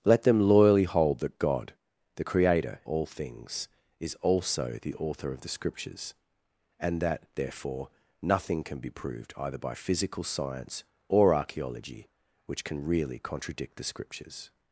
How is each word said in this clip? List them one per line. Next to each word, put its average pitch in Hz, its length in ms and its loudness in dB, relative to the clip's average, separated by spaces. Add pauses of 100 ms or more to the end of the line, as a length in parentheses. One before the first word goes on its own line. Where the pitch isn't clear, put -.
Let 113 200 6
them 107 260 6
loyally 104 360 8
hold 78 340 2
that 69 180 -6
God, 67 360 -2 (420)
the - 80 -6
Creator 87 580 2
all 78 240 -4
things, 58 640 -10 (320)
is 78 160 -8
also 78 680 0
the 76 120 -6
Author 76 380 -6
of 65 100 -12
the 69 60 -14
Scriptures, - 640 -8 (640)
and 85 220 -2
that, 82 220 -2 (120)
therefore, 67 540 -6 (320)
nothing 90 420 0
can 69 160 -10
be 62 100 -10
proved 58 460 -10
either 69 220 -6
by 62 160 -8
physical 92 500 -4
science 67 600 -8 (260)
or 98 240 8
archaeology 64 760 -6 (380)
which - 180 -8
can 73 220 -6
really 76 320 0
contradict - 580 -10
the - 80 -14
Scriptures. - 680 -12 (220)